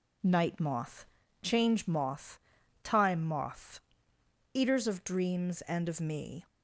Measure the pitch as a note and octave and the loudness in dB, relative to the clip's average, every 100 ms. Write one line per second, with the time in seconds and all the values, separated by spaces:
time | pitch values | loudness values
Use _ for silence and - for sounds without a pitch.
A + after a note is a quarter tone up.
0 | _ _ F#3+ F3 E3+ - D3+ A#2+ - - | _ _ 2 4 2 0 -2 -2 -6 -14
1 | - _ _ _ - A#3 A#3 A3+ - D#3+ | -20 _ _ _ 0 2 4 2 0 -2
2 | C3+ C#3 - - _ _ _ _ - A3 | -2 -6 -14 -20 _ _ _ _ 0 2
3 | G3+ E3+ D#3+ D3+ B2+ - - - _ _ | 4 2 0 -2 -4 -8 -18 -20 _ _
4 | _ _ _ _ _ C4 B3+ C4+ A3 F#3 | _ _ _ _ _ 0 2 2 2 -4
5 | - F#3 F3+ F3+ F3+ E3+ - E3+ E3+ E3 | -2 0 0 0 -2 -4 -4 -2 -2 -2
6 | D#3+ D3+ A#2+ E3+ - _ | -4 -4 -6 -12 -16 _